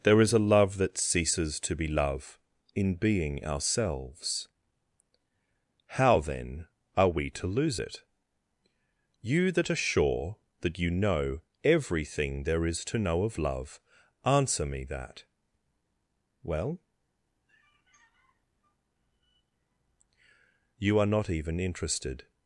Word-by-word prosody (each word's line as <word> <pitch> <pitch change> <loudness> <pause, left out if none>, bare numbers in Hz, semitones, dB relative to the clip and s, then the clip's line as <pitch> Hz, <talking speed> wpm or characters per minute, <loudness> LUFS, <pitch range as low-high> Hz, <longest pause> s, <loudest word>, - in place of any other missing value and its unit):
There 105 +1 +8
is 110 +1 +5
a 115 - +7
love 105 -2 +5
that 95 -1 -1
ceases 80 -3 +2
to - - -2
be 80 +1 -3
love 70 -3 -2 0.3
In 95 -2 0
being 85 -8 -1
ourselves. 70 -3 -2 1.5
How, - - +6
then, 70 +2 -9 0.3
are 95 0 +6
we 75 -5 -3
to - - -7
lose 135 - 0
it? - - -8 1.2
You 175 +11 +2
that 170 0 +1
are 170 - +1
sure - - +1 0.2
that 90 +1 -3
you 85 -1 0
know 85 -8 0 0.2
everything 75 - +1
There 80 +3 0
is 85 0 -3
to 120 - -3
know 90 -2 0
of 115 -5 -4
love, 65 -4 -5 0.4
answer 130 - +3
me 70 -1 -7
that. 65 -1 -11 1.2
Well?... - - -4 4.0
You 105 +1 +3
are 105 - +4
not 105 0 +1
even 80 0 -4
interested. 90 -8 -4
85 Hz, 110 wpm, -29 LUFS, 75-105 Hz, 4.0 s, There